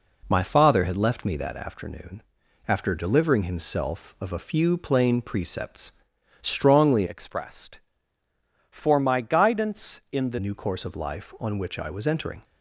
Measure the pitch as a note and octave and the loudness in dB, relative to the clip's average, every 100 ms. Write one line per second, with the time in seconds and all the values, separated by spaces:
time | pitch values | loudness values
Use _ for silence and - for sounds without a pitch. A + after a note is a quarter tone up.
0 | _ _ - F#2 F2+ D3 D3+ A2 F2 F#2 | _ _ 0 0 2 6 6 6 2 0
1 | A2 B2+ G#2 D2+ C2+ B1+ - - D#2 - | 0 0 -4 -4 -6 -8 -12 -12 -12 -12
2 | - G#2 _ _ _ _ - G2+ - E2 | -12 -16 _ _ _ _ -2 -2 0 -2
3 | F2 C3+ E3 A#2+ F2+ F2 - F#2 D2 F#2+ | 2 2 4 2 2 -4 -4 -4 -4 -6
4 | - _ F#2+ F2 - D#3 E3+ F3 - B2+ | -12 _ -8 -8 -2 0 2 0 2 4
5 | B2 A#2+ - G#2 E2+ - - - - _ | 4 2 0 -6 -4 -8 -10 -10 -14 _
6 | _ _ _ _ - - C#3 C#3+ D3+ A#2 | _ _ _ _ -6 2 6 6 6 4
7 | F2 - - F#2 - - - - _ _ | 0 -6 -10 -10 -10 -16 -18 -20 _ _
8 | _ _ _ _ _ _ _ - D3+ D3 | _ _ _ _ _ _ _ -4 2 2
9 | C3+ B2+ A2+ D#3+ G#3+ G#3+ G#3+ G3+ - - | 4 0 2 4 4 2 -4 -6 -12 -14
10 | _ C#3 C3 A#2+ G2+ G2+ G#2 F#2 F#2 E2 | _ -2 -2 -2 -4 -4 -4 -4 -6 -6
11 | D2 C#2 - - A2+ G#2 F2+ - D#2 F#2+ | -6 -6 -12 -8 -4 -4 -6 -6 -8 -4
12 | C3+ D#3 - - _ _ | -4 -2 -6 -12 _ _